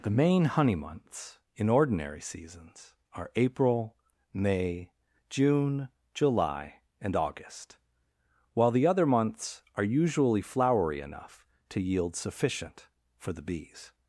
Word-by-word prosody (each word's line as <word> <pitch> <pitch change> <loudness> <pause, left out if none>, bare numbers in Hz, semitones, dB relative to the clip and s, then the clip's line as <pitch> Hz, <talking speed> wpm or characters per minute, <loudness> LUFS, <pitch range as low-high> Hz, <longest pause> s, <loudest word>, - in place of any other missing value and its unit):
The 110 - -3
main 165 - +5
honey 140 -3 +3
months, 75 -6 -11 0.2
in 105 - 0
ordinary 100 - +2
seasons, 85 -1 -14 0.2
are - - -10
April, 120 -2 +1 0.3
May, 90 -2 -2 0.4
June, 140 -1 +1 0.2
July, 135 -8 0 0.3
and - - -2
August; - - -6 0.8
while 115 +1 +4
the 125 +7 +4
other 180 -2 +4
months 115 -5 0
are 105 +5 0
usually 145 -9 +3
flowery 110 - +1
enough 70 0 -16 0.2
to - - -4
yield 90 -2 -2
sufficient - - -4 0.3
for - - -7
the - - -14
bees. 85 -4 -10
115 Hz, 120 wpm, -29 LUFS, 90-140 Hz, 0.8 s, main